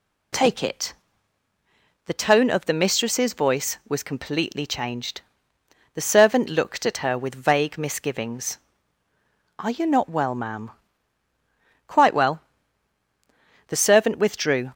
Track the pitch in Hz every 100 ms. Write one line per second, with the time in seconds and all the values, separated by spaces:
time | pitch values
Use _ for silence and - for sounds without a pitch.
0 | _ _ _ - 262 - - - - -
1 | _ _ _ _ _ _ _ _ _ _
2 | - - - 214 254 185 - 160 190 -
3 | 226 - 247 - 139 131 - - _ 143
4 | - 135 - 147 165 - 147 - 123 123
5 | - - _ _ _ _ _ _ _ -
6 | - 208 214 247 214 160 - - - -
7 | 135 127 131 131 139 147 151 - 147 -
8 | 147 127 113 120 - - _ _ _ _
9 | _ _ _ _ _ - 208 240 330 269
10 | - 160 135 123 110 110 113 - _ _
11 | _ _ _ _ _ _ _ _ _ -
12 | 277 - 135 160 _ _ _ _ _ _
13 | _ _ _ _ _ _ _ 156 - 208
14 | 226 - 208 - 156 135 127